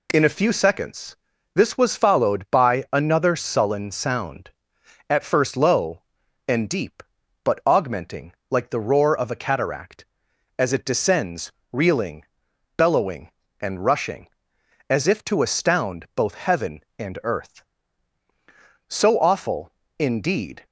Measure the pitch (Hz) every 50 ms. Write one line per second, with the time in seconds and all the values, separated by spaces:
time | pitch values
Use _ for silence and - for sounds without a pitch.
0 | _ - - 156 156 147 - - 190 233 208 - - 196 - - 85 58 - -
1 | - - - _ _ _ _ _ _ _ _ 165 226 226 - - 254 226 - -
2 | - 208 190 147 120 101 101 98 - _ - 131 127 123 123 131 135 _ - 143
3 | 147 156 160 160 160 175 170 - - - - 131 110 101 104 101 101 101 95 -
4 | - 139 127 120 101 80 69 - - - _ _ _ _ _ _ _ _ - _
5 | _ _ 147 147 - - - 151 135 - - 127 147 170 170 113 85 80 82 -
6 | _ _ _ _ _ _ _ _ _ - 123 117 110 101 - 101 - 87 _ -
7 | - _ _ _ _ _ _ _ _ 127 113 - _ - 135 196 165 127 110 92
8 | 87 - 90 78 - 87 _ _ _ _ 131 123 120 _ 131 117 104 107 139 143
9 | 147 151 151 - 123 110 123 _ - - 139 127 110 85 73 69 - - - -
10 | - _ _ _ _ _ _ _ _ _ _ - 131 120 131 131 _ 139 123 -
11 | - 190 185 160 110 87 85 82 - - _ _ _ _ - 123 160 175 160 123
12 | 101 85 76 78 _ _ _ _ _ _ _ _ _ _ _ - 160 175 160 127
13 | 104 95 85 73 - - _ _ _ _ _ _ 107 98 95 90 92 117 147 147
14 | - - 80 - - _ _ _ _ _ _ _ _ _ _ _ _ _ 131 143
15 | 135 170 214 214 _ - 214 165 127 - - - - 175 170 175 123 98 87 85
16 | - _ _ - 113 104 - - - - 180 143 110 87 76 73 _ _ _ -
17 | 110 95 90 85 - 117 110 85 - - _ - _ _ _ _ _ _ _ _
18 | _ _ _ _ _ _ _ _ _ - _ _ _ _ _ _ _ _ - -
19 | - 214 233 - - 170 196 190 - 151 - 73 82 _ _ _ _ _ _ -
20 | 156 131 117 110 95 165 196 147 95 69 64 - _ _